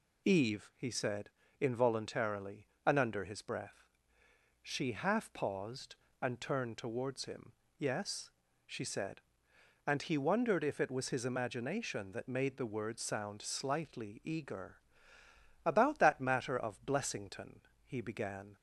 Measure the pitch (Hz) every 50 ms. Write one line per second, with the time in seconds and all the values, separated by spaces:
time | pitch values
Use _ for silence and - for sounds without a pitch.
0 | _ _ _ _ _ 208 196 170 131 110 104 101 - - _ _ - 123 104 -
1 | - 113 104 104 104 - _ _ _ _ _ _ - 131 120 113 127 120 113 110
2 | 110 - - 135 117 107 104 101 98 98 101 107 104 _ _ _ _ 151 143 143
3 | 127 113 101 104 92 101 107 - - - 107 101 101 104 - - - _ _ _
4 | _ _ _ _ _ _ _ _ _ _ _ _ _ - - - 147 127 107 92
5 | 151 185 214 220 - - _ - - 110 98 95 98 110 123 135 - _ - _
6 | _ _ _ _ - 127 123 117 - - 147 135 127 117 110 - - 120 113 123
7 | 127 135 135 - - 117 - - - - _ _ _ _ _ _ 151 135 127 160
8 | 202 - - - - - _ _ _ _ _ _ _ _ - - - - - 120
9 | 101 98 - - _ _ _ _ _ _ _ - - _ _ _ _ - 147 139
10 | - - 160 143 135 156 196 233 247 233 196 160 151 143 - - 151 - 131 131
11 | 127 - 156 127 113 127 123 127 123 117 - 123 117 135 180 233 226 - - 120
12 | 101 95 95 117 - - 123 127 135 139 131 - 131 110 101 107 104 110 120 -
13 | - - 135 110 104 104 104 104 - - - - - 135 139 165 160 - - 127
14 | 113 101 104 - _ - 160 160 143 - 117 95 90 87 98 - _ _ _ _
15 | - - - - - - - - - - - - _ 175 143 208 240 294 294 -
16 | 185 156 147 - 131 127 131 123 - - 131 120 110 110 101 - 117 - 139 139
17 | 131 - - 104 101 95 - - 101 - - 113 _ _ _ _ _ _ 143 123
18 | 113 120 107 - 110 98 101 98 101 104 101 _